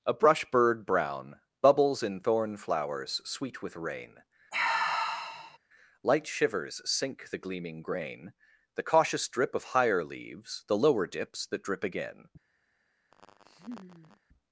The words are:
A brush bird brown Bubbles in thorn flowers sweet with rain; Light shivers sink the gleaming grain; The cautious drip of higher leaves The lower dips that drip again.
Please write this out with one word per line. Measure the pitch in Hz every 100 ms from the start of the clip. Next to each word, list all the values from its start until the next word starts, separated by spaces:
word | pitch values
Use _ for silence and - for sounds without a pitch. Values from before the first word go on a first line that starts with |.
A | -
brush | 120 151 156
bird | - 127 120 113
brown | 98 92 73 69 65 71 _ _
Bubbles | 135 143 143 135
in | 107 95
thorn | 117 113 110
flowers | 104 - 82 73 69 67 -
sweet | - - 131 -
with | 92
rain; | 87 82 65 60 - _ _ _ - 330 311 302 311 311 302 - - - - _ _ - _
Light | 107 151 -
shivers | - 147 95 69 - -
sink | - 135 123 -
the | 92
gleaming | 92 92 85 80
grain; | 80 90 73 60 87 _ _ _ _ -
The | -
cautious | 160 151 151 -
drip | 117 139
of | 104 - 127
higher | 120 95
leaves | 76 67 58 78 113 - -
The | 104
lower | 147 117 85
dips | - 107 - -
that | 101
drip | - 92
again. | 101 90 65 50 - - _ _ _ _ _ _ _ - 202 202 202 - 196 233 185 170 160 _ _ _ _